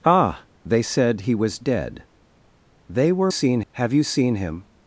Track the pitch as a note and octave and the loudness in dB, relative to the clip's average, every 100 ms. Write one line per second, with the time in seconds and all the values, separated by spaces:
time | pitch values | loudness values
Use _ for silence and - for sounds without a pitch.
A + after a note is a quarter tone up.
0 | D#3+ F#3 A#2 - _ _ E2 A#2 A#2 - | 4 4 2 -2 _ _ -2 -2 0 0
1 | A#2+ G#2+ G2 A2 A2 - C3 A2+ A#1+ - | 2 0 -2 0 0 -2 -4 -2 -4 -10
2 | - _ _ _ _ _ _ _ - F#2+ | -20 _ _ _ _ _ _ _ -6 0
3 | D#3 F#3 F#3+ - C3+ B2 G2+ - A#2+ C#3+ | 0 2 0 0 0 0 -2 -4 0 0
4 | D3 - B2+ G#2+ F2+ E2+ - _ | 0 0 0 0 -4 -8 -14 _